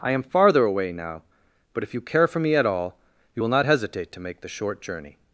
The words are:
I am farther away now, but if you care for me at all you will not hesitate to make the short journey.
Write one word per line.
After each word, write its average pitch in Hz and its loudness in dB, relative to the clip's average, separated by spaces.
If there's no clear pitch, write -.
I 127 -2
am 131 0
farther 180 6
away 95 0
now, 82 -10
but 117 -4
if - -10
you 120 -6
care 165 2
for 165 -4
me 156 0
at 135 2
all 92 -2
you 113 -2
will 113 0
not 131 2
hesitate 110 0
to - -16
make 90 -10
the 92 -16
short 101 -8
journey. 80 -12